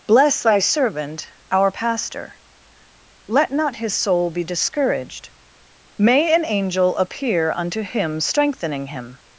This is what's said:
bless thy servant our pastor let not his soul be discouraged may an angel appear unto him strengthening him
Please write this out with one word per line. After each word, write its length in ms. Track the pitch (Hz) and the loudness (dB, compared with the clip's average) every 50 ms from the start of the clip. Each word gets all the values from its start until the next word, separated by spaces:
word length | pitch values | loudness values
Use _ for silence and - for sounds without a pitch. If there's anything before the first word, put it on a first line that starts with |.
| _ | _
bless 360 | - 214 254 285 294 269 - - | 6 6 6 6 6 2 2 2
thy 160 | 233 208 202 | 4 4 4
servant 680 | 175 - - 311 269 220 151 147 147 143 156 156 - - - - _ - | 2 0 0 0 0 0 0 -4 -6 -6 -8 -10 -12 -16 -20 -20 _ -2
our 200 | 190 190 196 196 | 2 2 2 2
pastor 680 | 190 - 226 233 226 220 - - - - - - - - _ _ _ _ _ - _ _ _ _ _ _ _ _ _ _ _ | 0 -2 -2 -2 -2 -2 -6 -8 -8 -10 -10 -12 -16 -20 _ _ _ _ _ -20 _ _ _ _ _ _ _ _ _ _ _
let 240 | - 220 269 277 - | 0 2 2 2 2
not 240 | 262 294 311 285 233 | 0 -2 -2 -2 -2
his 180 | - 226 214 - | -4 -6 -4 -4
soul 360 | - - 208 185 175 175 175 | -4 0 0 2 2 0 -2
be 140 | 160 175 170 | -2 -4 -4
discouraged 840 | 160 180 175 - - - 294 277 233 151 131 131 - - - - - - _ _ _ _ _ - _ _ _ _ _ _ | -4 -4 -4 -4 -4 -2 0 0 0 0 -2 -4 -8 -14 -18 -18 -20 -20 _ _ _ _ _ -20 _ _ _ _ _ _
may 360 | - 202 220 247 277 330 339 320 | 2 4 4 4 4 4 4 2
an 120 | 339 320 | 2 2
angel 500 | - 214 202 196 190 170 185 185 185 - | 0 -2 -2 -2 -2 0 2 2 2 2
appear 540 | - 185 - - - 277 254 196 170 160 160 | 0 -2 -2 -2 -6 -2 0 0 2 0 0
unto 300 | - - 170 175 - 220 | 0 -2 -4 -4 -4 -6
him 380 | 208 196 - - 175 156 156 156 | -8 -4 -4 -2 -2 -2 -2 -4
strengthening 680 | - - - 294 294 294 269 - - 156 147 139 139 | -4 -2 0 0 0 0 0 -2 -4 -4 -4 -4 -6
him 320 | 139 151 131 120 120 127 - _ _ _ | -8 -8 -10 -10 -12 -16 -20 _ _ _